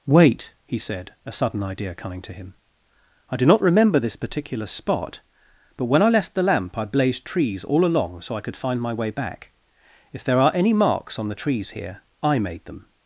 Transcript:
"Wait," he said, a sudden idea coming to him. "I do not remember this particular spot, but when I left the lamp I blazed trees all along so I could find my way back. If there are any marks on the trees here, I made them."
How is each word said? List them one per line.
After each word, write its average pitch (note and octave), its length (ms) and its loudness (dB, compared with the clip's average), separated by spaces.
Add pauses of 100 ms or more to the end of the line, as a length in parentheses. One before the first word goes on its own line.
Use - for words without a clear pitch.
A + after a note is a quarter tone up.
"Wait," D3 460 6 (120)
he A2+ 140 -6
said, F#2 340 -8 (140)
a B2+ 40 -8
sudden A2+ 300 -2
idea F#2+ 320 -6
coming F2+ 300 -10
to F#2 100 -14
him. F#2+ 220 -16 (760)
"I B2+ 80 -6
do B2 80 2
not F#3+ 160 8
remember F#3+ 380 4
this A#2 160 -2
particular B2 500 -6
spot, - 540 -4 (580)
but C3 80 -2
when C3+ 160 4
I A3 80 4
left A3 240 0
the F#3+ 80 0
lamp C#3+ 340 0
I G#2+ 100 -4
blazed C3 380 0
trees A2+ 400 -2
all D#3+ 220 2
along F#2+ 360 0
so A#2+ 140 -8
I G#2 60 -4
could - 160 -8
find B2+ 240 -2
my A#2+ 120 -4
way A2 180 -2
back. - 400 -10 (600)
If - 120 -12
there B2+ 160 4
are C3+ 160 6
any F#3+ 180 2
marks F3+ 460 0
on G#2+ 80 -4
the G#2 80 -4
trees A#2+ 360 -4
here, F#2+ 300 -12 (220)
I D3 160 2
made F2 260 -4
them." - 220 -16 (180)